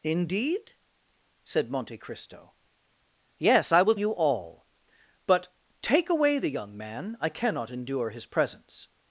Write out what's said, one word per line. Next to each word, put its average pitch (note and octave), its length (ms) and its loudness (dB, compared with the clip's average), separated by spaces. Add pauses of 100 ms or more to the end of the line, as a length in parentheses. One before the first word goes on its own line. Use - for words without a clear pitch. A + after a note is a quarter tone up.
"Indeed?" F3+ 680 -2 (680)
said C3+ 260 -2
Monte B2 280 -6
Cristo. - 560 -12 (840)
"Yes, F#3+ 340 4
I E3+ 100 8
will G3+ 160 4
you G#3 140 0
all; A2 540 -2 (600)
but F3+ 220 4 (340)
take F4 280 2
away D4 300 2
the F3 100 -2
young G#2 260 -6
man; A#2 440 -8
I D#3 100 -2
cannot D#3 420 -2
endure B2 380 -4
his A2 160 -8
presence." - 600 -4 (220)